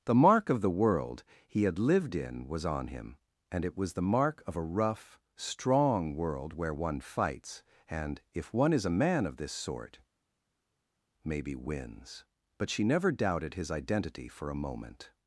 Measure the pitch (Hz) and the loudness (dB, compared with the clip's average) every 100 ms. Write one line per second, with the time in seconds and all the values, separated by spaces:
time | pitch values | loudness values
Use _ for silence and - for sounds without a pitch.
0 | - 120 170 226 - 127 95 87 110 85 | 6 8 8 8 4 2 2 4 4 4
1 | 62 60 - - _ 110 101 85 123 190 | 0 -8 -16 -20 _ 2 2 2 2 2
2 | 160 85 64 62 64 80 80 71 64 62 | 2 -4 -4 -8 -6 -4 -2 -2 -4 -8
3 | 55 62 _ _ _ 90 87 92 95 - | -12 -16 _ _ _ -4 -4 -2 -4 0
4 | 92 117 147 147 - 82 80 92 110 110 | 2 2 2 -2 -8 -6 -2 0 0 -2
5 | - - _ - - - 127 135 147 107 | -12 -20 _ -12 -10 -4 2 4 4 2
6 | 80 73 82 69 76 76 82 73 82 71 | 0 0 -2 -2 -6 -4 -4 -2 -2 -2
7 | - - 90 65 - - _ _ - 80 | -4 -2 -2 -2 -12 -16 _ _ -8 -4
8 | 76 71 _ 85 - 113 147 151 95 87 | -4 -6 _ -8 -4 0 2 2 2 2
9 | 160 175 90 64 73 - - 62 55 - | 2 2 -2 -4 -8 -6 -6 -6 -10 -18
10 | _ _ _ _ _ _ _ _ _ _ | _ _ _ _ _ _ _ _ _ _
11 | _ _ - 76 69 64 65 71 60 55 | _ _ -4 -2 -4 -6 -4 -6 -6 -14
12 | - - - _ _ _ 101 - 107 165 | -16 -18 -20 _ _ _ -4 2 2 4
13 | 190 127 101 85 78 92 82 78 67 104 | 2 0 0 0 -2 -6 -4 -4 0 0
14 | 85 - 60 - 73 73 71 58 57 50 | 0 -8 -14 -8 -6 -4 -4 -6 -10 -14
15 | - _ | -20 _